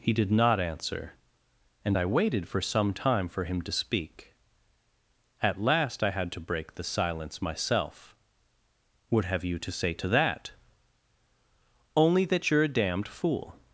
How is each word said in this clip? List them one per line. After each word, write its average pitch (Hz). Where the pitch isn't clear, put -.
He 117
did 107
not 113
answer, 82
and 101
I 90
waited 123
for 92
some 104
time 104
for 92
him 87
to -
speak. -
At 92
last 135
I 104
had 92
to -
break 82
the 85
silence 82
myself. 82
"What 107
have 90
you 87
to -
say 90
to 92
that?" 123
"Only 170
that 175
you're 151
a 156
damned 101
fool." -